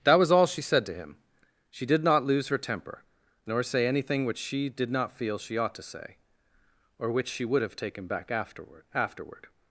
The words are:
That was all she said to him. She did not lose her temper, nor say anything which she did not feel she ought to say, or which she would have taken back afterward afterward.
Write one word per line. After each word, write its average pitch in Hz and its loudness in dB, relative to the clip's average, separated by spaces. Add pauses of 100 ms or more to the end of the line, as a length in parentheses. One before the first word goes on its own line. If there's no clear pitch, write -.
That 151 8
was 175 6
all 180 8
she 151 -8
said 120 2
to 90 -8
him. 80 -12 (520)
She - -8
did 156 2
not 151 4
lose 139 2
her 139 0
temper, - -8 (420)
nor 113 0
say 123 0
anything 135 0
which 113 -4
she 139 -4
did 123 -4
not 127 -4
feel 107 -4
she 113 -6
ought 113 -2
to - -16
say, - -16 (800)
or 117 -2
which 123 -2
she - -6
would 135 2
have 104 -4
taken 101 -8
back 95 -6
afterward - -8
afterward. - -6 (220)